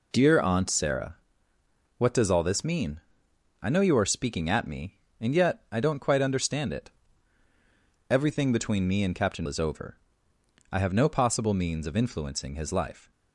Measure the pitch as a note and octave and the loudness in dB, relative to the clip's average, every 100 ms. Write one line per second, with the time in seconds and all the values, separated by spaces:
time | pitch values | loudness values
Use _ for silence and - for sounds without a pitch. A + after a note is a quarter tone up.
0 | _ A2+ C#3 D#3+ F2+ F#2 F#2 - D2+ C2 | _ 4 6 6 4 2 0 -2 -2 -2
1 | - - _ _ _ _ _ _ _ _ | -6 -14 _ _ _ _ _ _ _ _
2 | A#2+ - G2 F2+ E2+ G2+ D#3 E3+ E2 D2+ | 0 2 4 4 2 -2 -2 -4 -4 -6
3 | _ _ _ _ _ _ G#2 F3 G3 B2+ | _ _ _ _ _ _ -2 2 4 4
4 | G2 - B2 F#2+ D#2+ G#2+ - C#2 E2+ _ | 2 0 -4 -2 0 0 -2 -8 -10 _
5 | _ _ A2+ D#3 F3 - _ A2 C#3+ D3 | _ _ -2 2 0 -2 _ -2 -2 -2
6 | - C#3 C3+ C3 - C#3 C3 D2 - _ | 0 0 2 -2 -2 -4 -4 -6 -10 _
7 | _ _ _ _ _ _ _ _ _ _ | _ _ _ _ _ _ _ _ _ _
8 | _ C3 D3 D3 C#3 A#2 - F#2 F#2 G2 | _ 0 2 0 0 0 0 0 0 0
9 | F#2+ F2 G2 - D#2+ C#2+ D#2+ C#2+ - _ | 0 0 -2 -2 -6 -2 -4 -4 -14 _
10 | _ _ _ _ _ _ _ F#2 F#2+ G2 | _ _ _ _ _ _ _ -2 0 2
11 | D3 - B2 - G#2+ G2 F2 D#2+ D#2 F2+ | 0 2 0 0 0 0 0 -2 -2 -2
12 | B2 - C#2+ C#2 C2+ C#2+ D2+ F#2+ C#2+ - | -2 -4 -8 -8 -10 -8 -4 -4 -4 -10
13 | _ _ _ | _ _ _